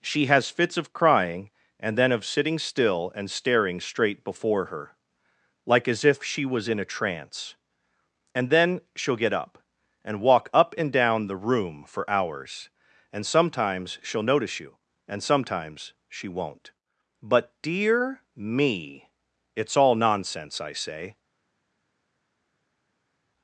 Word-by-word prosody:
"She 150 -1 0
has 140 -2 +5
fits 175 0 0
of 170 -4 -4
crying, 95 - +3 0.3
and 110 0 -4
then 125 0 +5
of 115 -5 -1
sitting 155 +6 0
still 90 - 0
and 100 -1 -8
staring 95 -5 +1
straight 100 +3 -2
before 100 -1 -2
her, - - -12 0.7
like 120 +1 +4
as 120 0 -1
if 145 -1 +5
she 150 - -3
was 125 -5 -3
in 110 -2 -1
a 95 - -4
trance, - - -6 0.8
and 125 0 -1
then 170 +3 +5
she'll - - -1
get - - 0
up, - - -5 0.4
and 105 -2 -7
walk 125 0 +5
up 170 0 +6
and 155 -4 -2
down 115 -5 +3
the 95 - -6
room 95 - -2
for - - -7
hours, - - -4 0.4
and 105 0 -6
sometimes 110 - +1
she'll 110 - -4
notice 135 +5 +1
you, - - -18 0.3
and 100 0 -8
sometimes 80 - -2 0.2
she - - -10
won't - - -9 0.5
but 120 +2 +2
dear 225 +10 0
me, 105 - -2 0.5
it's 110 - -3
all 135 -3 +7
nonsense, 100 - -1
I - - -9
say. - - -8
120 Hz, 140 wpm, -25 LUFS, 100-145 Hz, 0.8 s, all